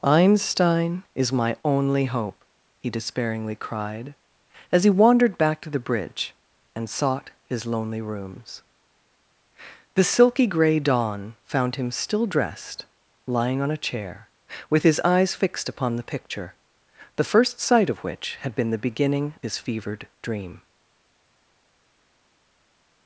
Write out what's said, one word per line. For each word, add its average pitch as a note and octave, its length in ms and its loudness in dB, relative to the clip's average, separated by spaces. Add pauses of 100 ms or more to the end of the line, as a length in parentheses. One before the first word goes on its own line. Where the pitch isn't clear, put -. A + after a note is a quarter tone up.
"Einstein E3+ 1000 4 (100)
is B2+ 180 0
my A#2+ 320 0
only C#3 420 0
hope," A#2 380 -6 (360)
he B2+ 100 -6
despairingly A2+ 640 -6
cried, A2 600 -10 (560)
as F3+ 120 4
he G#3 60 8
wandered A3+ 480 6
back D#3 240 0
to - 80 -14
the C#3+ 100 -2
bridge A#2 540 -6 (420)
and A2+ 140 -6
sought C3+ 400 -4 (160)
his A#2 220 -6
lonely A2 340 -4
rooms. G#2 640 -10 (1300)
The F#3 100 4
silky B3 440 4
gray D#3+ 320 2
dawn A#2 640 -2
found B2 320 0
him B2 160 -4
still G#3+ 340 -4
dressed, - 600 -4 (420)
lying B2 340 0
on C#3 80 -2
a D3+ 80 -4
chair, G2+ 520 -8 (420)
with D#3 100 4
his D#3 240 4
eyes F3+ 300 2
fixed - 340 -4
upon A#2+ 280 -4
the A#2+ 140 -10
picture, - 440 -10 (600)
the D3+ 80 0
first - 360 2
sight A3 300 4
of - 140 -4
which - 380 -8
had A#2+ 140 -6
been A2+ 160 0
the A2 80 -2
beginning C#3+ 640 -2
his - 160 -8
fevered G#2+ 500 -6 (140)
dream. G2+ 400 -8 (2500)